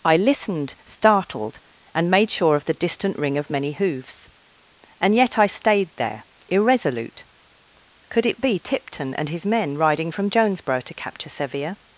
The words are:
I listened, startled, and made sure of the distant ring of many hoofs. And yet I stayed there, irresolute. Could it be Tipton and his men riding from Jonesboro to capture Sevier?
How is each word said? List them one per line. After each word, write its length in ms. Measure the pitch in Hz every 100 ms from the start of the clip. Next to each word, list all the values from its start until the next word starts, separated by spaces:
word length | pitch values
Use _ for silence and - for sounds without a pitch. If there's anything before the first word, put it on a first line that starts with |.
I 140 | 170 160
listened, 560 | 220 285 - 165 143 -
startled, 760 | - - 220 202 185 120 107 - - - -
and 160 | 160 170
made 220 | 190 220
sure 240 | - 165
of 100 | 147
the 80 | -
distant 460 | 156 170 - 196 -
ring 180 | 143 143
of 140 | 147
many 220 | 143 143
hoofs. 560 | 143 196 131 131 - - - _ - _ _ - -
And 140 | 190
yet 240 | 220 247 -
I 80 |
stayed 440 | 208 - 220 208 180 -
there, 280 | 110 110 - _ -
irresolute. 760 | 185 220 254 156 120 113 - - _ _ _ _ _ _ _ _
Could 160 | 233
it 160 | 226 -
be 160 | 269 190
Tipton 560 | - 269 - - 135
and 160 | - 151
his 160 | 165
men 320 | 196 226 156 143
riding 340 | 156 151 165
from 200 | 180 202
Jonesboro 520 | 226 220 190 - 131
to 120 | -
capture 360 | - - - -
Sevier? 500 | - 139 143 147 202 _